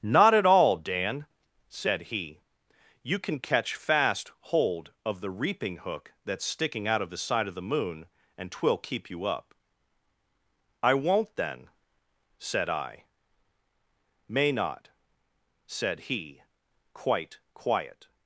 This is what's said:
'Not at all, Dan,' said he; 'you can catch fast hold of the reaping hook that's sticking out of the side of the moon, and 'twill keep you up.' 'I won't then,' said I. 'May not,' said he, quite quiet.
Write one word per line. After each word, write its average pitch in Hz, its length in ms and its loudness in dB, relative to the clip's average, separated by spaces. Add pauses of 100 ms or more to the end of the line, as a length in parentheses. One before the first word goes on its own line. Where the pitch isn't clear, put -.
'Not 170 300 8
at 208 120 4
all, 170 320 8
Dan,' 95 500 -2 (420)
said - 440 -2
he; 82 260 -8 (640)
'you 165 160 -4
can 170 200 -4
catch - 360 0
fast 139 560 0 (200)
hold 95 420 0 (120)
of 101 160 -4
the 98 80 -4
reaping 104 480 -6
hook 80 340 -8 (140)
that's 95 180 -4
sticking 117 440 -4
out 107 160 2
of 90 80 -6
the 90 80 -8
side 113 280 0
of 95 60 -8
the 87 80 -6
moon, 92 460 -4 (280)
and 92 160 -10
'twill 127 280 2
keep - 320 -8
you 95 140 -6
up.' - 280 -4 (1300)
'I 131 140 4
won't 180 400 0
then,' 67 340 -6 (720)
said 92 280 -4
I. 73 360 -6 (1200)
'May 139 240 2
not,' 98 380 -4 (760)
said 90 340 -4
he, 80 400 -8 (520)
quite 95 440 -2 (160)
quiet. 87 540 -4 (180)